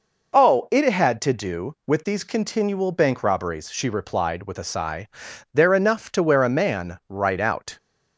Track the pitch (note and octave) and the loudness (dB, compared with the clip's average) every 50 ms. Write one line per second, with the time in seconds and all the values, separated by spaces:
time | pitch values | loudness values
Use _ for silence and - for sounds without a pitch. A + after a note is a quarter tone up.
0 | _ _ _ _ _ _ - C#4 C4+ G#3+ C3+ A#2+ - - A#3 C4+ D4+ C4 G3 F3+ | _ _ _ _ _ _ 4 6 6 6 6 2 0 2 2 2 2 2 2 2
1 | F3 B2+ A#2 A2 - C#3+ B2+ G2+ G#2 F#2 E2+ E2+ F2+ C3 D#3 _ _ - D3 D#3 | 2 2 2 0 0 -2 -2 0 -2 -4 -4 -4 -6 -8 -10 _ _ -2 -2 0
2 | - G3+ G#3 G3 - - - A3+ G#3 - - A3 G#3 G#3 G3 F#3+ F#3+ F#3 E3+ - | 0 -4 -4 -4 -6 -4 -4 -4 -4 -2 -2 -2 -2 -2 -2 -2 -4 -4 2 2
3 | D#3 C3+ B2 - - G#2 F#2+ F2+ F#2+ F2 E2 D#2 - - - - - B2 G#2 G2+ | 2 2 2 0 0 0 0 0 -2 -4 -6 -6 -10 -10 -8 -6 -4 -4 -4 -4
4 | - - - G2+ F2 E2 E2+ F2+ G2 F#2+ F#2 - F2+ - - F#2+ E2 D#2+ D#2 E2 | -6 -4 -2 -2 -2 -2 -4 -6 -8 -10 -10 -10 -10 -8 -6 -6 -6 -6 -6 -8
5 | G#2 _ _ - - - - - - _ _ C#3 D#3+ F3+ F#3+ F#3+ F#3+ G#3+ A3+ G#3+ | -12 _ _ -20 -18 -18 -18 -20 -20 _ _ 4 4 4 4 4 2 2 0 -2
6 | - - - G3 F3 D#3 C#3+ C3+ C3 A#2+ B2+ D3+ G3+ G3+ A2+ F#2+ F2 F2 F2 - | -6 -6 -2 0 2 4 4 4 4 2 2 0 0 0 -2 -4 -6 -8 -12 -14
7 | _ _ G2 G2 G2 G2 F#2+ F2+ G#2 A2+ E2+ - _ - - _ _ _ _ _ | _ _ -6 -2 0 0 0 0 0 -2 -2 -4 _ -16 -20 _ _ _ _ _
8 | _ _ _ | _ _ _